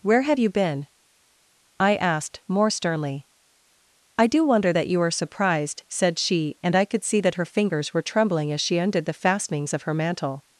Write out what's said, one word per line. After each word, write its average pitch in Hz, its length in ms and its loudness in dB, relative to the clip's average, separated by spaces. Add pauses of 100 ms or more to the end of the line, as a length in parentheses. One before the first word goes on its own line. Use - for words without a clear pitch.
"'Where 226 200 4
have 294 160 2
you 226 120 2
been?' 156 380 -2 (920)
I 202 160 4
asked, 165 540 -4
more 208 220 2
sternly. 151 580 -4 (880)
"'I 233 100 4
do 311 180 4
wonder 208 280 4
that 165 160 0
you 175 140 2
are 170 80 2
surprised,' 165 800 -2
said 175 280 0
she, 156 440 -2
and 180 120 0
I 196 120 4
could - 180 -4
see 214 160 0
that 180 140 0
her 180 100 -4
fingers 170 480 -2
were 165 100 0
trembling 170 500 0
as 143 100 -4
she 175 160 0
undid 180 260 0
the 160 100 -4
fastenings 175 600 -2
of 147 80 -6
her 156 120 -4
mantle. 156 520 -4 (140)